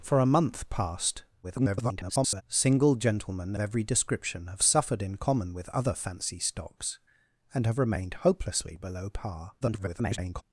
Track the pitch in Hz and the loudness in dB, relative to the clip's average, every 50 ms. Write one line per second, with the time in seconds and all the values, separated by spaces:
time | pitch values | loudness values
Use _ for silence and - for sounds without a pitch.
0 | - - 147 135 127 131 139 165 170 120 - - - - - - 101 82 85 92 | 0 4 4 6 6 6 6 6 4 2 0 -6 -8 -4 -2 -2 -2 -2 -2 -2
1 | - - - - - _ _ _ - 90 - - 131 101 98 98 117 120 104 95 | -2 -2 -2 -4 -16 _ _ _ -12 -10 0 2 2 2 2 2 0 -2 -2 -2
2 | - 92 - 135 135 - - 98 - _ - - - 135 135 131 139 147 135 113 | -6 -2 0 0 2 2 0 -4 -6 _ -2 2 4 4 6 6 6 6 4 4
3 | 120 117 107 104 - - 95 92 87 95 104 101 107 104 110 117 107 - 123 - | 2 0 0 0 -4 -6 -6 -6 -4 -4 -2 -2 -2 0 0 -2 0 2 0 0
4 | - - 117 - - - - 85 87 90 95 - - - - 151 - - 131 101 | 0 0 -4 -4 -4 -8 -8 -8 -10 -10 -2 2 2 4 4 4 2 2 -2 -2
5 | 98 95 98 - - - 139 123 92 90 87 90 90 - - 127 127 127 95 - | -2 -6 -6 -2 0 2 2 2 0 -2 -6 -8 -10 -2 -2 0 0 0 -2 -2
6 | - 95 90 90 - - - 87 - - - - 80 - _ _ - - - - | -6 -8 -8 -6 -6 -8 -6 -4 -4 -4 -4 -6 -12 -12 _ _ -8 -8 -8 -8
7 | _ _ _ _ _ _ _ _ _ _ - 139 113 117 113 131 131 113 104 87 | _ _ _ _ _ _ _ _ _ _ -2 0 2 2 2 2 2 2 0 -2
8 | 95 90 - - - 180 185 - - - - - - - 82 82 - 92 92 90 | -2 -6 -8 2 2 2 2 4 -4 -4 -4 -4 -6 -6 -12 -12 -10 -10 -8 -8
9 | 92 101 _ - - 107 87 80 82 - _ _ - 113 110 104 98 92 82 - | -8 -8 _ -8 -8 -8 -10 -10 -12 -16 _ _ -2 -2 -2 -2 -6 -6 -4 -2
10 | 120 - - - 90 92 85 - - _ | -2 -2 -2 -4 -4 -6 -8 -10 -12 _